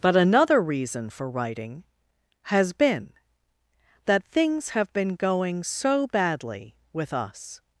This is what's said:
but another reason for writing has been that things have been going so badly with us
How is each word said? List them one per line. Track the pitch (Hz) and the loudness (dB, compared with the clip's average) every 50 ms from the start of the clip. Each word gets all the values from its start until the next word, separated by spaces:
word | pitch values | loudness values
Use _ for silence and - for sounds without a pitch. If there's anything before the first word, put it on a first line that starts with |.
but | - 185 180 | 2 4 4
another | 185 180 185 208 262 320 311 311 254 | 6 6 6 6 6 6 6 4 2
reason | 175 156 147 135 131 120 - 120 113 107 | 2 0 -2 -4 -4 -6 -6 -8 -10 -10
for | - - 139 131 | -10 -10 -10 -6
writing | 123 127 120 113 113 113 110 113 123 156 - _ _ _ _ _ _ _ _ _ _ _ _ | -4 -4 -6 -4 -6 -10 -12 -12 -14 -16 -20 _ _ _ _ _ _ _ _ _ _ _ _
has | - 208 196 190 180 180 | 0 2 2 2 2 2
been | - 294 277 208 127 - - _ _ _ _ _ _ _ _ _ _ _ _ _ _ _ _ _ _ _ | 2 2 2 2 -2 -6 -12 _ _ _ _ _ _ _ _ _ _ _ _ _ _ _ _ _ _ _
that | - 196 196 - | 0 0 0 0
things | _ - 320 320 311 311 311 - - | _ 0 0 2 2 0 -4 -6 -4
have | - 233 208 _ _ | -4 -4 -4 _ _
been | 202 196 190 185 | -4 -2 -2 -2
going | - 196 190 185 185 185 180 175 175 175 | -2 -2 0 0 0 0 -2 -4 -6 -6
so | - - - - 269 277 277 277 | -8 -8 -4 -2 0 0 0 -2
badly | 262 - 208 185 175 160 143 - 117 107 98 104 104 _ _ _ _ | -2 0 0 0 0 -2 -4 -6 -10 -10 -10 -12 -16 _ _ _ _
with | - 160 156 - 147 | -8 -8 -6 -4 -4
us | 127 110 98 - - - - - - _ _ _ _ | -4 -4 -6 -10 -16 -18 -18 -20 -20 _ _ _ _